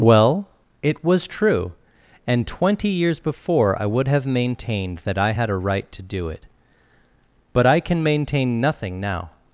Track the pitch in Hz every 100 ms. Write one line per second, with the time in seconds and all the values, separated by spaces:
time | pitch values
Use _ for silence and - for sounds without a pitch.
0 | 110 110 113 185 202 _ _ _ 147 151
1 | 160 180 - - 214 110 87 - _ _
2 | _ - - 123 113 - 185 208 208 180
3 | 170 156 160 139 - 165 104 95 104 117
4 | 135 143 135 127 123 123 - 104 95 87
5 | - 95 104 113 113 95 95 98 - -
6 | 92 95 85 78 - _ _ _ _ _
7 | _ _ _ _ _ 127 123 156 - 170
8 | 156 151 147 143 127 117 135 151 95 92
9 | 101 87 85 _ _